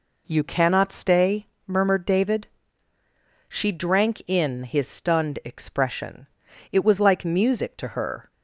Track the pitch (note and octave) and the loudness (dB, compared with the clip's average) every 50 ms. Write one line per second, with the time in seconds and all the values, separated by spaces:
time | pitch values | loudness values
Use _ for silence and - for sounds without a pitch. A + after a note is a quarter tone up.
0 | _ _ _ _ _ - D#3+ D#3 D3 - - F#3 E3+ E3+ F#3 F#3+ G3 - - - | _ _ _ _ _ -2 -2 -2 -2 -2 0 2 2 4 4 2 2 0 -2 -2
1 | - - F3+ F3 F3+ F#3+ G#3 G#3+ - _ _ _ _ - F#3 F#3+ G3 G3 F#3+ F#3+ | 2 2 4 4 4 2 0 -4 -6 _ _ _ _ -4 -2 0 2 2 0 0
2 | F3+ - F#3+ F#3+ F#3+ F#3 G#3+ A3 G#3+ _ _ _ _ _ _ _ _ _ _ _ | 0 0 0 0 2 0 -2 -4 -4 _ _ _ _ _ _ _ _ _ _ _
3 | _ _ _ _ _ _ _ _ _ _ - - - G#3 F3+ D#3 F3+ E3+ F#3 G3 | _ _ _ _ _ _ _ _ _ _ -6 -2 -2 -2 -2 -2 -2 0 2 2
4 | G#3+ A3+ A3 - - - F#3 F#3 D#3+ C#3 B2 B2 B2+ A#2+ - D3 C3 - - - | 2 0 -2 -6 -6 -2 0 0 0 0 -2 -6 -8 -2 -2 0 0 0 -2 -2
5 | _ F3 E3 D#3+ D#3 D3+ C#3+ - - B2 - - - - _ - C3+ B2 - - | _ 0 0 2 0 -2 -6 -8 -10 -12 -10 -8 -8 -6 _ 0 -2 0 -2 -8
6 | A2+ G2+ - - C#3 _ _ _ _ _ - - - _ - F#3+ F3+ G#3+ G3+ F3 | -10 -12 -12 -18 -20 _ _ _ _ _ -20 -20 -18 _ -2 2 4 4 2 4
7 | G#3 G3+ F#3+ F#3 - E3+ E3+ F3+ G#3+ B3+ B3+ F#3 B2+ G2+ _ - - A#2+ - B2 | 4 2 2 2 0 -2 0 2 2 2 2 0 -2 -6 _ -10 -10 -6 -4 -4
8 | G#2+ C2+ B1+ - - _ _ _ | -4 -4 -6 -8 -12 _ _ _